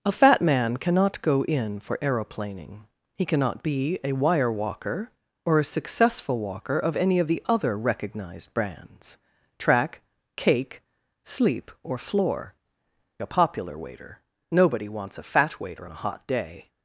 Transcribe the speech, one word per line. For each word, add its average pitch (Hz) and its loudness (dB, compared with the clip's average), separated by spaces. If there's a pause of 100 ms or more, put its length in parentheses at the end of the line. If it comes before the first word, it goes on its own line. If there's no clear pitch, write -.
A - 0
fat - 6
man 127 2
cannot 185 2
go 139 2
in 110 -2
for - -6
aeroplaning. 107 -6 (300)
He 185 0
cannot 139 0
be 147 -2
a 143 -2
wire 135 2
walker 107 -4 (340)
or 160 4
a 151 2
successful - 0
walker 107 -4
of 160 -2
any 185 4
of 165 2
the 165 0
other 139 2
recognized 104 -4
brands - -6 (420)
track, 131 2 (340)
cake, - 0 (420)
sleep - 0 (140)
or 127 -6
floor. 180 -2 (680)
A 101 -8
popular 90 0
waiter. 65 -14 (300)
Nobody 127 4
wants 104 -10
a - -12
fat - 0
waiter 90 -10
a 147 -14
hot - -6
day. 87 -6 (140)